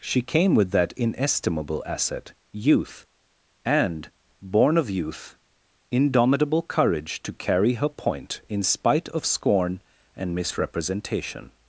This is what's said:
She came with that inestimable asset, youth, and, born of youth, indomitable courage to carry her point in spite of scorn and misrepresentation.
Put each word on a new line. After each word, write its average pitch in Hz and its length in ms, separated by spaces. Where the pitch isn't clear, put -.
She 123 200
came 170 320
with 98 160
that 90 220
inestimable 82 920
asset, - 480
youth, 117 540
and, 104 440
born 113 360
of 131 120
youth, - 460
indomitable 139 680
courage 87 640
to 101 100
carry 104 400
her 135 160
point - 580
in 101 160
spite - 460
of - 160
scorn 92 560
and 90 180
misrepresentation. 87 1160